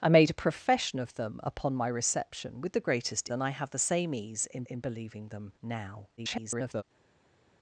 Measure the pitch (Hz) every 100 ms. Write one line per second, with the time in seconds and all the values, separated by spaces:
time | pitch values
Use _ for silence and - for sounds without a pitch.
0 | 165 165 156 - 165 - - 254 - 135
1 | 123 - 110 - - - 143 131 120 120
2 | 117 151 - - 131 117 175 226 - 123
3 | - 113 - 123 135 139 139 135 - 175
4 | 175 127 104 110 - 131 123 123 123 113
5 | 110 107 107 107 104 - 117 117 98 104
6 | 101 - 113 117 110 120 127 113 - _
7 | _ _ _ _ _ _